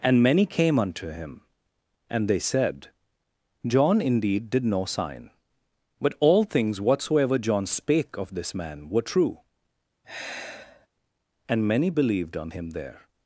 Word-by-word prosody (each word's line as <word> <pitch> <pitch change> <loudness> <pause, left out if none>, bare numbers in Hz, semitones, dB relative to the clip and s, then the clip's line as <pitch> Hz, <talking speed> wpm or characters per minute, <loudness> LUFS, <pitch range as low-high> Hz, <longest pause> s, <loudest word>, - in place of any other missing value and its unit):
And 125 -1 +6
many 170 +12 +5
came 165 -4 +2
unto 90 -6 -4
Him; 80 -1 -12 0.7
and 115 -3 -1
they 100 -3 +2
said, 70 - -1 0.8
John 145 - +4
indeed 110 - 0
did 130 +1 0
no 95 -4 0
sign: - - -6 0.7
but 145 - 0
all 170 +8 +6
things 110 - -1
whatsoever 135 +3 +2
John 105 -5 -1
spake 150 - 0
of 95 -1 -8
this 85 0 -6
Man 75 -4 -9
were 115 +3 +1
true. - - 0 2.1
And 110 -2 +1
many 145 - +2
believed 105 - -1
on 80 +1 -9
Him 85 0 -10
there. - - -12
110 Hz, 135 wpm, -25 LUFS, 95-140 Hz, 2.1 s, And